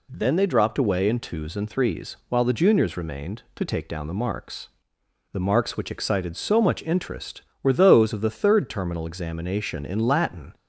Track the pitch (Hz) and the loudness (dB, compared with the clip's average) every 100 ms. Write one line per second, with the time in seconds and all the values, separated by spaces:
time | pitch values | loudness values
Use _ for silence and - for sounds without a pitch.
0 | _ 87 113 170 196 123 110 - 113 90 | _ -2 0 2 2 4 2 2 0 2
1 | 98 117 - 80 78 101 107 - 123 78 | 2 0 -4 -6 -4 -6 -4 0 0 0
2 | - - _ 123 120 117 180 214 98 90 | -8 -16 _ 0 0 2 4 4 2 -2
3 | 82 69 78 107 _ - 185 90 - 78 | -6 -6 -6 -8 _ -8 -4 -4 -4 -6
4 | 76 95 120 78 - - - _ _ _ | -4 -4 -4 -6 -10 -16 -16 _ _ _
5 | _ _ _ 95 92 110 117 - 98 - | _ _ _ -4 2 2 0 -8 -8 -8
6 | - 101 87 82 - 220 202 104 160 180 | -2 -2 -2 -8 0 2 2 0 -2 -2
7 | - 64 - - _ _ 135 131 190 131 | -2 -10 -10 -16 _ _ 0 4 8 8
8 | 110 104 107 - 202 214 143 104 90 85 | 6 2 -2 0 2 4 2 -4 -2 -2
9 | 82 85 82 82 87 101 - 76 71 101 | -6 -6 -6 -4 -2 -2 -4 -6 -4 -2
10 | 113 151 165 87 73 - | 0 0 -2 -6 -16 -18